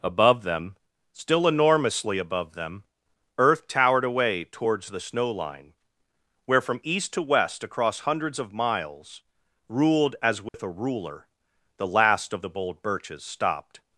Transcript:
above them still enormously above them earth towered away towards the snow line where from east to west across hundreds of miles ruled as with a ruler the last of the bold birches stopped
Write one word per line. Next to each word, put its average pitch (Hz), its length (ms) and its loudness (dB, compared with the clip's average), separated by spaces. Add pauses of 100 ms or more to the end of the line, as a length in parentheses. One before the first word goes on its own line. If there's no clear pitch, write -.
above 110 380 4
them 90 340 -6 (380)
still 170 340 0
enormously 151 680 2
above 87 360 -4
them 85 300 -10 (540)
earth 151 300 4
towered 131 360 4
away 120 420 0
towards 110 440 -4
the 95 100 -8
snow 120 300 -4
line 76 440 -8 (720)
where 131 160 4
from 120 220 -4
east 180 300 -4
to 185 80 -2
west 135 420 0
across 113 360 -2
hundreds 151 400 -4
of 107 140 -8
miles 92 680 -4 (480)
ruled 147 540 2
as 107 180 0
with 110 220 -12
a 98 60 -6
ruler 90 580 -8 (500)
the 98 100 -4
last 107 460 2
of 92 100 -8
the 95 80 -10
bold 90 320 -8
birches 92 440 -6
stopped - 560 -4 (160)